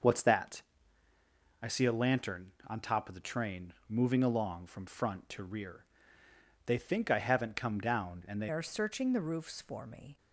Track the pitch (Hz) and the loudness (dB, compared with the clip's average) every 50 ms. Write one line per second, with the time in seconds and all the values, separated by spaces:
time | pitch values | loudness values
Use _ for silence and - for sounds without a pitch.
0 | - 120 120 - - 120 110 95 - - - - - _ _ _ _ _ _ _ | 8 6 4 6 6 6 6 6 2 -8 -14 -16 -18 _ _ _ _ _ _ _
1 | _ _ _ _ _ _ _ _ _ _ _ _ - - - - 127 120 113 113 | _ _ _ _ _ _ _ _ _ _ _ _ -8 -6 2 4 4 4 4 4
2 | 123 127 131 127 - 107 92 87 92 95 _ _ - - 110 110 - - 113 107 | 4 4 4 2 0 -4 -6 -8 -10 -18 _ _ -10 -8 -8 -8 0 0 0 0
3 | - - 92 - - - - 127 113 104 95 90 90 87 - _ _ - 107 117 | 0 -4 -14 -12 -10 -4 -2 -2 -2 -2 -4 -6 -10 -12 -14 _ _ -2 2 2
4 | 123 123 131 127 127 123 117 113 107 95 87 85 90 - - 98 95 90 - - | 4 4 4 4 4 4 2 2 0 0 -4 -8 -10 -12 -12 -12 -12 -12 -4 -4
5 | - 107 95 92 - _ - - 98 90 104 107 101 90 82 - - _ _ _ | -2 -2 -2 -6 -10 _ -12 -12 -10 -8 -6 -8 -8 -8 -12 -16 -20 _ _ _
6 | - - - - - - - - _ _ _ _ _ - 120 120 - - 180 214 | -20 -20 -20 -20 -20 -20 -20 -20 _ _ _ _ _ 0 0 0 2 0 0 0
7 | 226 - 120 104 101 113 127 117 117 113 104 - - 117 107 101 95 117 120 110 | 2 2 2 2 4 4 2 2 2 -2 -4 -4 -2 0 -2 0 0 2 0 0
8 | 95 90 87 87 87 - 101 104 107 107 156 160 160 - - - 214 208 - - | 0 -4 -8 -10 -10 -6 -6 -4 -4 -2 -4 -4 -6 -6 -4 -4 -4 -4 -2 -2
9 | 262 254 254 233 160 156 165 165 156 - - - - - - 110 - 113 - - | 0 0 0 0 0 -2 -4 -4 -6 -8 -14 -14 -12 -10 -10 -10 -10 -12 -14 -16
10 | - - 143 _ _ _ | -16 -18 -20 _ _ _